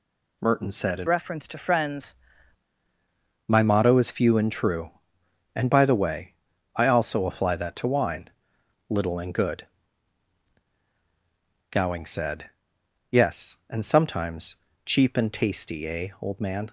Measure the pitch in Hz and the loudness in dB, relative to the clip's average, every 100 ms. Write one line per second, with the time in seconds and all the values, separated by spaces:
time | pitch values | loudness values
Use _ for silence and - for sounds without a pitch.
0 | _ _ _ _ 113 113 104 - 98 87 | _ _ _ _ -2 -2 0 0 0 -2
1 | 92 170 - 165 - 151 - 170 151 143 | -2 -2 -4 -10 -10 -10 0 0 0 -6
2 | - - _ _ _ _ _ _ _ _ | -8 -10 _ _ _ _ _ _ _ _
3 | _ _ _ _ - 113 107 104 117 127 | _ _ _ _ 0 2 4 4 6 6
4 | 120 - 117 113 110 - 107 82 82 _ | 2 2 2 4 0 -2 -2 -2 -8 _
5 | _ _ _ _ _ - 123 139 139 113 | _ _ _ _ _ -4 2 4 4 2
6 | 90 78 - _ _ _ _ - 120 123 | 0 -4 -12 _ _ _ _ 0 2 4
7 | 113 110 92 - 90 87 87 - 127 143 | 2 0 -2 -2 -2 -2 -6 -6 -4 -2
8 | 107 80 82 _ _ _ _ _ _ 104 | -4 -6 -12 _ _ _ _ _ _ -2
9 | 95 87 90 90 92 78 - _ _ _ | -2 -4 -4 -2 -2 -4 -14 _ _ _
10 | _ _ _ _ - _ _ _ _ _ | _ _ _ _ -20 _ _ _ _ _
11 | _ _ _ _ _ _ _ 101 92 87 | _ _ _ _ _ _ _ -2 -2 -4
12 | 82 - 78 78 - _ _ _ _ _ | -2 -2 -2 -8 -14 _ _ _ _ _
13 | _ 123 95 - - - _ 113 107 151 | _ 2 4 0 -4 -6 _ 0 4 4
14 | 160 92 85 82 - - _ _ - - | 2 -4 -6 -2 -4 -4 _ _ -2 2
15 | 135 - 110 - 110 - - 80 78 85 | 2 2 -2 -2 0 0 -2 -4 -6 -6
16 | 95 - 101 98 104 95 107 | -6 -8 -10 -6 -4 -4 -6